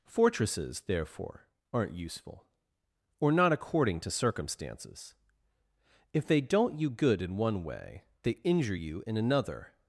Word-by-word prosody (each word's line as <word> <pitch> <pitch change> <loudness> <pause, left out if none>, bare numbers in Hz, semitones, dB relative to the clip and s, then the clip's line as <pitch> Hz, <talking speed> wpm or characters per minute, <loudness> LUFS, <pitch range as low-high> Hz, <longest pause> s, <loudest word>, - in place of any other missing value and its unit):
Fortresses, 125 - +1
therefore, - - -6 0.3
aren't - - -1
useful 85 -2 -11 0.7
or 150 -1 +4
not 175 +1 +6
according 145 - +1
to - - -7
circumstances; - - -4 1.0
if 155 -3 -1
they 155 -3 +5
don't 200 - +2
you 155 -1 +1
good 110 -5 +2
in 95 +1 -5
one 110 -4 0
way 75 - -12 0.2
they 120 - +2
injure 165 - +2
you 80 -2 -8
in 110 -1 -4
another. 125 +5 0
120 Hz, 135 wpm, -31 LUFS, 95-155 Hz, 1.0 s, not